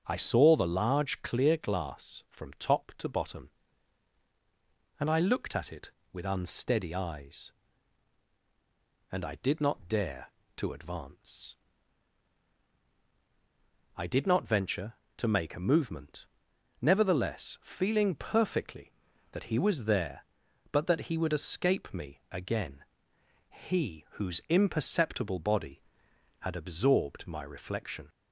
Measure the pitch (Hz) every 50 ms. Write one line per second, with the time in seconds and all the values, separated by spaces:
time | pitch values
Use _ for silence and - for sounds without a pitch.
0 | _ - 110 - - - - 117 139 160 160 123 95 85 85 92 104 117 135 147
1 | 147 - - - - - - 120 135 151 165 160 - - 101 90 76 69 - -
2 | - - - - - _ - - - 67 - _ - - 139 - _ - - -
3 | - 143 - 90 80 - - 85 - - _ _ _ _ _ _ _ _ _ _
4 | _ _ _ _ _ _ _ _ _ _ _ _ _ _ _ _ _ _ _ _
5 | 147 151 156 160 175 196 247 - - - - 92 78 - 80 73 - - _ _
6 | _ _ - 90 85 98 98 95 90 - - - - - 123 110 92 80 82 92
7 | 92 85 78 73 71 67 - - - - _ _ _ _ _ _ _ _ _ _
8 | _ _ _ _ _ _ _ _ _ _ _ _ _ _ _ _ _ _ _ _
9 | _ _ - 95 85 76 73 - - 127 151 - 147 143 - - - - 110 104
10 | 98 76 67 65 - - _ _ _ _ _ - 104 87 65 78 - 85 90 82
11 | 69 67 - _ _ - - - - - - _ _ _ _ _ _ _ _ _
12 | _ _ _ _ _ _ _ _ _ _ _ _ _ _ _ _ _ _ _ _
13 | _ _ _ _ _ _ _ _ _ _ _ _ _ _ _ _ _ _ _ -
14 | 87 85 - 139 143 185 180 180 127 - 113 101 98 - - - 95 110 - _
15 | _ _ _ - - 113 107 95 85 85 - 87 90 104 139 170 139 - 82 71
16 | 65 - - - - _ _ _ _ _ _ _ _ _ _ _ 117 139 190 196
17 | 214 190 175 135 101 78 71 - - - - - _ - - - 185 208 220 214
18 | 208 196 160 - - - - 220 220 - - - - - - - - _ _ _
19 | _ _ _ _ _ _ - - - - 110 120 175 208 180 147 107 107 104 95
20 | 85 71 67 - - _ _ _ _ _ _ _ _ - - 147 160 - 170 -
21 | - - 165 160 165 156 151 147 - - - - - 180 190 - - - - 87
22 | 76 69 71 _ _ _ - 92 95 - 117 110 92 69 67 69 - _ _ _
23 | _ _ _ _ _ _ _ _ _ _ - - - - 185 180 147 98 80 78
24 | _ _ - - 104 92 85 - - - 165 185 208 - - 156 - - - -
25 | 165 - - - 110 101 95 87 82 104 107 101 80 69 67 _ _ _ _ _
26 | _ _ _ _ _ _ _ _ - 92 85 87 80 87 82 82 107 139 135 101
27 | 76 71 - - - - 82 78 71 71 73 67 - - 101 101 - - - -
28 | 76 76 _ _ _ _